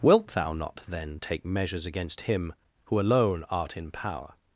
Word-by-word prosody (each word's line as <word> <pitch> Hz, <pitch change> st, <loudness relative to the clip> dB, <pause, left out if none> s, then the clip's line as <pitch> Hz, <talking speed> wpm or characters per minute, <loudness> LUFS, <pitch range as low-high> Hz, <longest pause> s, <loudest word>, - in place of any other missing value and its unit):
Wilt 220 Hz, 0 st, +9 dB
thou 80 Hz, -, 0 dB
not 80 Hz, -1 st, -6 dB
then 75 Hz, -3 st, -7 dB
take -, -, -4 dB
measures 95 Hz, -1 st, -1 dB
against 90 Hz, -1 st, -4 dB
him 90 Hz, -7 st, 0 dB, 0.3 s
who 110 Hz, -, +2 dB
alone 100 Hz, -6 st, +5 dB
art -, -, -2 dB
in 80 Hz, -2 st, -9 dB
power? -, -, -6 dB
90 Hz, 170 wpm, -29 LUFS, 80-100 Hz, 0.3 s, Wilt